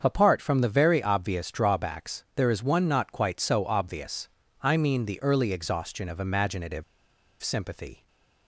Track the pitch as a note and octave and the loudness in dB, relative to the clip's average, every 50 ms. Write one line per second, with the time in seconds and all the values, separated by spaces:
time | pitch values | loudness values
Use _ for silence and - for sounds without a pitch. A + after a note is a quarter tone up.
0 | - C3+ - - G3+ G3 C3+ - - - C#3 C3+ B2 A2 G#2 C#3 D3+ E3+ E3+ D3 | 0 0 4 6 6 6 6 4 2 0 2 2 2 2 4 4 4 6 4 2
1 | G#2 G#2 G2+ G2 F2+ G#2 F#2 F2 E2 - - - A2+ G2+ G2+ F2 F#2 E2 D#2 E2 | 2 2 0 0 0 0 -2 -2 -4 -6 -2 2 2 2 2 2 -2 -6 -8 -10
2 | _ - - - _ _ _ - C3 A#2+ A2+ G2 A2+ C3+ D#3+ F3 F#3 E3 D3 C3 | _ -12 -14 -14 _ _ _ 0 2 2 2 0 0 0 2 2 2 2 0 0
3 | G#2+ - - - A2+ F#2+ F2 - - - A#2 G#2+ F#2+ - A2 G2+ F#2+ F2+ E2+ D2+ | -2 -4 -2 -2 -2 -2 0 -4 -2 0 0 0 2 0 0 0 0 -2 -6 -10
4 | C#2+ - - - - _ _ _ _ _ _ _ - C3+ D#3 D#3+ D3+ C#3+ C3+ B2+ | -8 -10 -10 -12 -12 _ _ _ _ _ _ _ -2 0 2 2 2 2 0 0
5 | A#2 G#2 G2 - - C#3+ C#3 C3+ B2+ G#2 F#2+ F2 E2 - F#2+ E2+ E2 - - - | -2 -4 -4 -2 0 2 2 2 2 0 -2 -4 -2 -2 -2 -2 -4 -8 -8 -8
6 | F#2 F2 E2+ F2 G2 F#2+ F#2+ G2 G2+ G2+ G2 F#2 E2+ E2 D#2 D#2 D#2 _ _ _ | -8 -6 -4 -4 -2 0 0 0 0 0 -2 -6 -6 -6 -8 -8 -10 _ _ _
7 | _ _ _ _ _ _ _ _ - - - A2 F#2 - E2+ - D2+ C2+ A1 - | _ _ _ _ _ _ _ _ -8 -4 -4 -4 -4 -6 -10 -10 -12 -14 -14 -18
8 | _ _ _ _ _ _ _ _ _ | _ _ _ _ _ _ _ _ _